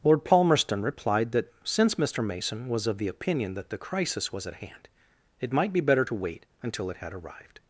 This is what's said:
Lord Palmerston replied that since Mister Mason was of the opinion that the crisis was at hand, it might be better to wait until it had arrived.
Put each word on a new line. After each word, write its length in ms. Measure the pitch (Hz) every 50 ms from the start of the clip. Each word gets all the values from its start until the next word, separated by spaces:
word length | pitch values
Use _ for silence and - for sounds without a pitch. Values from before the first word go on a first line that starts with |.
| -
Lord 200 | 151 156 147 -
Palmerston 580 | - 190 180 180 170 156 139 - - 104 101
replied 500 | 101 123 - - - 110 104 107 117 117
that 220 | 113 120 - - _ _ _
since 360 | - - - 220 220 - -
Mister 240 | 156 - - - 117
Mason 440 | 101 90 90 - - 110 110 123
was 200 | 131 117 113 107
of 100 | 117 104
the 100 | 98 104
opinion 460 | 95 - _ - 185 170 139 110 92 95
that 160 | 98 92 _
the 80 | 107
crisis 560 | 98 - - - 196 180 - - 101 - -
was 160 | - 98 -
at 80 | 92 82
hand, 320 | - 104 - - - - - _ _ _ _ _ _ _ _ _ _
it 120 | 131 120
might 200 | 127 143 180 214
be 80 | 180 180
better 240 | 151 139 139 131
to 120 | 127 - 123
wait 300 | 101 90 85 82 - - _ _ _
until 280 | - 117 - - 98 92
it 80 | 87 -
had 160 | 90 85 98
arrived. 460 | 92 82 76 - - - _ _ - _